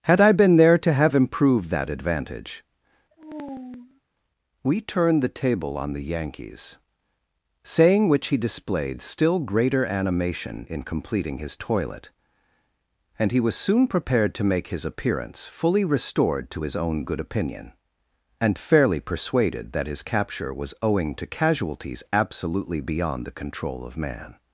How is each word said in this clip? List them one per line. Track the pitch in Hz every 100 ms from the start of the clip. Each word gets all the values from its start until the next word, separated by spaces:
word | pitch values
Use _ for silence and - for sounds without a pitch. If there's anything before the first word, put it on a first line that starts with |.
"Had | - 185
I | 208
been | 196 202 165
there | 160 170
to | 175
have | 139 156
improved | 139 127 - 139 123 85
that | 80 69
advantage, | 69 76 80 64 57 - - _ _ _ _ _ _ 311 302 285 269 254 254 247 269 _ _ _ _ _ _
we | 127 202
turned | - 180 170 160
the | 123 -
table | 131 110 76 69
on | 71
the | 71
Yankees"; | 71 85 78 - 55 55 - - _ _ _ _ _ _ _ _
saying | - - 165 202 208
which | 139 -
he | 131
displayed | 110 - - 90 67 62
still | - - 156 180
greater | 120 104 127 135
animation | 123 98 98 90 90 85 - 57 60
in | 78
completing | 69 80 - 107 76 67
his | 73 -
toilet; | - 107 67 52 - _ _ _ _ _ _ _ _ _ _ -
and | 107
he | 123
was | 117 -
soon | - 226 254
prepared | 180 - 127 104
to | -
make | 101 90 -
his | 85
appearance, | 80 - 127 73 57 - -
fully | - 165 196 190
restored | 143 - - 101 69 65
to | 87
his | 78
own | 87 85 78
good | 69 76
opinion, | 78 113 78 53 53 _ _ _ _ _ _ _
and | 113 92
fairly | - 156 127 78
persuaded | - 85 - 131 104 60 57
that | 76 71
his | 73
capture | - 110 101 - 67
was | 67 71 -
owing | 110 101 78
to | 69 73
casualties | - 160 160 82 76 69 62 -
absolutely | 104 107 - 85 90 - 82
beyond | 62 80 85 65
the | 57 -
control | 71 - 73 64
of | 62
man. | 71 73 55 - 60 _